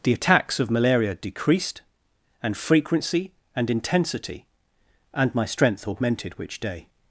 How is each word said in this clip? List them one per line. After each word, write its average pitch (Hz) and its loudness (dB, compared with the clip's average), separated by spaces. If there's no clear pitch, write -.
The 123 4
attacks - 2
of 117 0
malaria 117 2
decreased - -2
and 104 -2
frequency 160 0
and 120 0
intensity, 120 -2
and 131 0
my 117 2
strength - 0
augmented 113 -4
which - -10
day. 90 -8